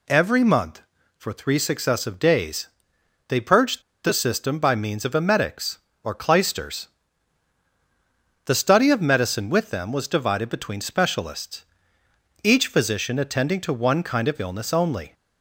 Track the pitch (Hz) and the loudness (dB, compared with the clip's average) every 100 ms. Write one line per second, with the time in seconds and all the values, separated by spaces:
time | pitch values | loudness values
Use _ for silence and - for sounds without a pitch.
0 | - 143 180 247 233 135 82 - _ _ | 2 2 2 2 4 2 0 -12 _ _
1 | _ _ - 101 - 143 - 143 - 120 | _ _ -10 -6 -2 0 -2 -2 -2 -2
2 | - 92 156 147 80 - - _ _ _ | -4 0 2 2 0 -8 -12 _ _ _
3 | _ _ _ 127 - 202 254 - _ _ | _ _ _ -4 4 4 4 -4 _ _
4 | - - 123 113 135 151 151 117 107 104 | -2 0 -2 -2 -4 0 0 0 -2 -4
5 | 127 156 175 214 87 - - - _ _ | -2 -2 2 0 0 -6 -10 -10 _ _
6 | 110 101 - 170 190 - 73 - - _ | -8 -4 2 2 2 -6 -10 -12 -14 _
7 | _ _ _ _ _ _ _ _ _ _ | _ _ _ _ _ _ _ _ _ _
8 | _ _ _ _ - 135 - 202 269 269 | _ _ _ _ -2 0 4 6 6 4
9 | 156 131 120 - 101 185 - 95 90 139 | 4 2 2 -2 -2 -2 -2 -8 -4 -6
10 | - 165 117 98 117 - - 101 - - | -2 -2 0 -2 -4 -8 -8 -8 -4 -2
11 | 175 - 82 73 - - _ _ _ _ | 0 -2 -6 -10 -14 -16 _ _ _ _
12 | _ _ _ _ 208 254 - 160 117 104 | _ _ _ _ 2 4 4 0 0 -2
13 | - 127 139 131 139 190 175 123 123 147 | -2 -4 -2 -2 -2 -2 -4 -2 0 0
14 | - 120 120 147 92 92 - 165 175 107 | -2 -2 -2 -2 -6 -6 -2 0 0 -2
15 | 73 _ _ _ | -8 _ _ _